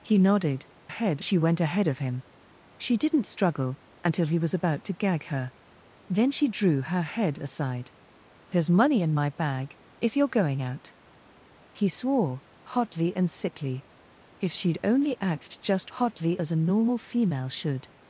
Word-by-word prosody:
He 215 - +3
nodded, 185 -8 +4 0.2
head 195 -11 -2
she 190 - +5
went 165 +1 +3
ahead 175 +5 +2
of 140 -2 0
him. 130 -2 -4 0.5
She 240 -3 +1
didn't 310 - +2
struggle, 140 -8 0 0.2
until 175 -1 +2
he 170 +2 +1
was 165 -1 0
about 170 -5 0
to 195 - -2
gag 180 -4 -1
her. 130 -4 -4 0.6
Then 220 +8 +3
she 290 0 +2
drew 185 -10 +2
her 175 +7 -1
head 165 -1 -2
aside. 130 -3 -5 0.6
"There's 175 -2 +1
money 230 +3 +6
in 155 -2 +1
my 145 0 +1
bag, 140 -3 -4 0.2
if 235 +3 0
you're 270 -7 +4
going 140 -4 -1
out." 130 +2 -7 0.8
He 200 -2 +1
swore, 210 - 0 0.3
hotly 175 -8 0
and 180 -2 +1
sickly. 140 -8 -5 0.6
If 185 -5 -1
she'd 175 -2 0
only 265 +4 +3
act 170 -7 -4
just 195 -2 -1
hotly 180 -8 0
as 170 -2 -2
a 160 -1 +2
normal 225 +8 +3
female 180 - -1
should! 135 0 -3
170 Hz, 160 wpm, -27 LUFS, 145-210 Hz, 0.8 s, money